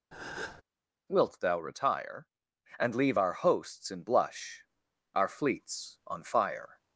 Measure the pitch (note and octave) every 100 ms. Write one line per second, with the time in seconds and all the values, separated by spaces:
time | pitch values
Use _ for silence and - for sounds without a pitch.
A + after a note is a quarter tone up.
0 | _ - - - - - _ _ _ _
1 | _ F#3 B2+ - F#2 F2 D2+ - C3+ D#2
2 | - - - _ _ _ _ - A#2+ A#2
3 | C#3 G#2+ F#2 F2+ F3 A2 - - - F#2+
4 | E2 A#2 D#2 - - - _ _ _ _
5 | _ - F#2+ - C#3+ F#2+ - - - -
6 | - F2 - A#2+ F#2+ E2+ - - _